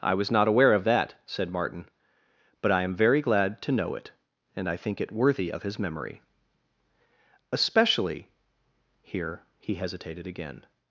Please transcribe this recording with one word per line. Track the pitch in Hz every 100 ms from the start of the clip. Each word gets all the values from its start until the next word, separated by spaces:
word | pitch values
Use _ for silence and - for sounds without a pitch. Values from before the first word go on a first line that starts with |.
'I | -
was | 95 101
not | 113 104
aware | 110 131
of | 104
that,' | 101 117 76 -
said | - - 87
Martin, | 90 76 87 87 _ _ _ _ _ _ _
'but | 104
I | 92
am | 92
very | 92 113 143
glad | 147 104 98 107
to | -
know | 127 85
it, | - - _ _ _ _
and | - 90
I | 87
think | 110 101
it | -
worthy | 113 131 135 87
of | -
his | 101 104
memory; | 95 80 55 - _ _ _ _ _ _ _ _ _ _ _ _ _
especially' | - - 220 226 - 92 73 - _ _ _ _ _ _ _
here | _ 95 82 87 _ _
he | -
hesitated | 90 90 90 82 82 90
again. | 90 78 69 _ _ _